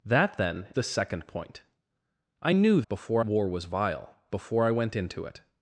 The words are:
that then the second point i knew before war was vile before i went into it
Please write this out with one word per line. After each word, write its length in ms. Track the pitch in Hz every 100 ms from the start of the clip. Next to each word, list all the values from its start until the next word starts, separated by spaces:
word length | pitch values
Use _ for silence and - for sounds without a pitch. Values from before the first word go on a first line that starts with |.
that 340 | 107 123 196 -
then 360 | 90 85 95
the 100 | -
second 440 | 117 - 98 85 -
point 360 | - - - _ _ _ _ _ _ _ _
i 120 | 151
knew 300 | 196 214 196 113
before 340 | 98 - 113
war 260 | 110 107 98
was 160 | 90
vile 500 | 87 92 101 76 - _ _
before 340 | 98 - 113
i 60 | 113
went 260 | 113 113 107
into 280 | 90 -
it 180 | 82 - _ _